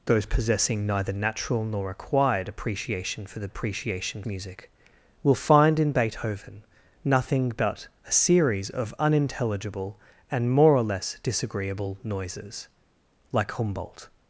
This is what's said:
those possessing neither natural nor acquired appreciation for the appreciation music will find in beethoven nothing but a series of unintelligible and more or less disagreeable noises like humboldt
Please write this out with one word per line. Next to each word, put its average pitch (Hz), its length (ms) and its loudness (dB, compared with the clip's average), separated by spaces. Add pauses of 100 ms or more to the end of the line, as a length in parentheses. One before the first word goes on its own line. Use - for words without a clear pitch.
those 110 200 4
possessing 110 600 0
neither 98 280 0
natural 110 500 -2
nor 104 280 -4
acquired 113 580 0
appreciation 101 760 -6
for - 120 -12
the 101 80 -6
appreciation 98 800 -6
music 95 460 -8 (500)
will 139 140 6
find 156 440 6
in 151 120 2
beethoven 110 760 -4 (380)
nothing 131 460 2
but - 380 -4 (180)
a - 60 -8
series 123 580 2
of 113 280 -4
unintelligible 110 1000 0 (300)
and 120 200 2
more 147 240 8
or 127 80 4
less 101 400 -4
disagreeable 98 800 -4
noises 98 680 -8 (640)
like 107 200 0
humboldt 98 560 -6 (220)